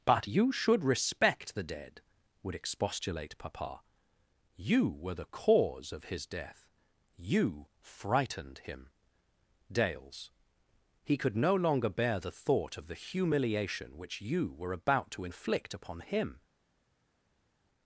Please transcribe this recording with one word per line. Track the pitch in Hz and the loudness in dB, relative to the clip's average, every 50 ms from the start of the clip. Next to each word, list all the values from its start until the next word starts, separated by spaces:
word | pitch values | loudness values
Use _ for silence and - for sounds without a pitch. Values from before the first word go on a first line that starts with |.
| _ | _
"But | - 120 113 - | 6 4 4 4
you | 101 107 185 226 262 | 2 4 4 4 4
should | 247 - - - 226 214 156 | 2 2 4 4 4 6 6
respect | 131 123 - - - - _ 220 202 - _ - - - | 2 2 2 2 -4 2 _ 4 4 4 _ -10 -8 -6
the | 107 90 | -6 -4
dead," | 78 80 73 71 65 _ - _ _ _ _ _ _ _ _ | -4 -6 -8 -8 -12 _ -20 _ _ _ _ _ _ _ _
would | - 95 85 | -8 -8 -8
expostulate | 87 - - - _ 107 98 - - - 98 85 80 76 76 - | -6 -6 -8 -2 _ -2 -2 -2 -4 -6 -4 -6 -6 -8 -10 -12
Papa. | _ - 82 - - 71 65 67 - _ _ _ _ _ _ _ _ _ _ _ _ _ _ _ | _ -12 -12 -8 -6 -8 -8 -8 -12 _ _ _ _ _ _ _ _ _ _ _ _ _ _ _
"You | - 87 117 220 262 214 110 | -10 -2 2 2 4 4 2
were | 73 69 80 92 92 | -2 -4 -6 -6 -6
the | - 80 _ | -6 -8 _
cause | - - - - 226 185 113 78 67 67 69 - | -12 0 6 6 6 8 6 2 -2 -8 -10 -10
of | - 78 - | -10 -10 -8
his | - 95 82 - | -8 -8 -8 -6
death; | _ 90 87 71 - - - _ _ _ _ _ _ _ _ _ _ _ | _ -8 -8 -8 -10 -14 -20 _ _ _ _ _ _ _ _ _ _ _
you | - 85 95 143 220 196 110 78 73 73 _ _ _ | -12 -4 0 2 2 2 2 0 -6 -14 _ _ _
frightened | _ - - - - 98 113 135 139 - - - 73 67 65 - | _ -20 -18 -10 -2 2 2 2 2 0 -6 -8 -10 -10 -14 -14
him | - - 71 65 67 67 _ _ _ _ _ _ _ _ _ _ _ _ _ _ _ _ | -12 -12 -12 -12 -14 -20 _ _ _ _ _ _ _ _ _ _ _ _ _ _ _ _
dales | 98 117 110 92 76 65 65 - - - - - _ _ _ _ _ _ _ _ _ _ _ _ _ _ _ | 0 0 2 2 0 -6 -12 -16 -16 -16 -16 -16 _ _ _ _ _ _ _ _ _ _ _ _ _ _ _
he | - 143 | 0 0
could | 131 - 131 98 | 2 2 0 2
no | 113 131 175 202 | 4 2 4 4
longer | 190 175 165 147 131 127 107 | 4 4 4 4 4 2 0
bear | 90 - 117 120 110 92 | 0 2 2 2 2 0
the | - 107 | -2 -6
thought | - - - - 139 107 80 71 - | -8 -4 2 2 2 2 2 -2 -8
of | - 73 | -12 -10
the | 76 82 | -10 -12
humiliation | - - - - 185 185 165 147 143 131 117 107 104 104 92 - - - 62 65 | -10 -10 -6 -2 0 2 2 4 2 2 2 2 0 0 -2 -4 -8 -8 -12 -12
which | 80 90 - - - | -12 -10 -10 -10 -8
you | 98 110 156 185 147 80 67 | -4 -2 0 0 0 -2 -2
were | 73 90 90 92 | -6 -4 -4 -4
about | 85 _ - 139 127 - - | 0 _ 2 2 2 2 -4
to | - - 92 | -8 -6 -6
inflict | 90 - - - - 214 - - - - | -6 -8 -6 -2 -2 -2 -2 -2 -6 -12
upon | - - - 87 85 | -10 -8 -10 -10 -10
him. | - - 202 214 185 - - - _ _ _ _ _ _ _ _ _ _ _ _ _ _ _ _ _ _ _ _ _ _ _ _ _ _ _ _ _ | -6 -4 -2 -2 -2 -4 -8 -12 _ _ _ _ _ _ _ _ _ _ _ _ _ _ _ _ _ _ _ _ _ _ _ _ _ _ _ _ _